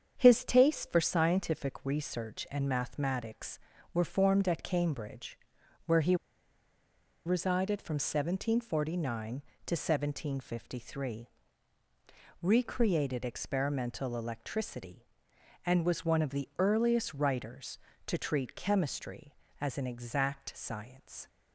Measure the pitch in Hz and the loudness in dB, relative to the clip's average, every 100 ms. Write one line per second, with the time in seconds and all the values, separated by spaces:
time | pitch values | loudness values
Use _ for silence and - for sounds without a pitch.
0 | _ - 247 233 - 247 277 - - 170 | _ 8 8 8 4 6 6 4 -2 0
1 | - 175 165 185 - 156 139 - 135 147 | 0 2 2 2 -2 -4 -4 -6 -4 -4
2 | - 120 113 - - 143 139 127 123 - | -4 -8 -8 -10 -8 -4 -2 -2 -4 -4
3 | 143 127 113 - - - - - - 175 | -2 -2 -6 -12 -14 -14 -20 -20 -6 -2
4 | 170 - 196 196 185 160 - 175 175 131 | 0 2 2 4 2 -2 -2 0 0 -2
5 | 110 120 - - _ _ _ _ - 165 | -8 -10 -16 -18 _ _ _ _ 0 2
6 | 151 180 _ _ _ _ _ _ _ _ | 4 0 _ _ _ _ _ _ _ _
7 | _ _ 165 180 190 180 190 208 - 151 | _ _ -2 0 0 0 0 -4 -2 -4
8 | - 151 147 185 - 233 - 156 151 175 | 0 -2 0 -2 0 0 0 -2 0 -2
9 | 147 117 110 131 - _ - 160 - 147 | -2 -2 -4 -8 -10 _ -6 -4 0 0
10 | 147 - 147 139 - 117 - 127 - 139 | 0 -4 -4 -6 -6 -10 -6 -10 -8 -8
11 | 131 113 117 _ _ _ _ _ _ _ | -6 -8 -12 _ _ _ _ _ _ _
12 | - - - - 170 233 240 - 226 165 | -20 -20 -20 -6 2 2 2 0 2 2
13 | 139 123 123 - - 135 139 139 123 - | 0 -2 -6 -8 -4 -2 0 -2 -4 -4
14 | 131 120 113 113 - 220 - - 90 101 | -6 -4 -6 -8 -6 -6 -6 -10 -12 -16
15 | _ _ _ _ _ - - 180 165 170 | _ _ _ _ _ -10 0 2 4 2
16 | 165 160 151 139 - - 190 220 240 233 | 4 4 4 0 -4 0 2 4 4 2
17 | - 139 143 131 117 135 - - - _ | 0 0 2 2 -4 -12 -14 -14 -20 _
18 | - 165 - 151 131 - - 202 151 - | -4 -4 0 0 -2 -4 0 2 2 -4
19 | - 95 - _ _ - 143 147 127 120 | -10 -12 -16 _ _ -6 -4 -2 -4 -6
20 | 120 143 135 139 - - - 110 110 131 | -4 -2 -2 -4 -14 -14 -10 -10 -10 -18
21 | - - - _ _ | -20 -20 -20 _ _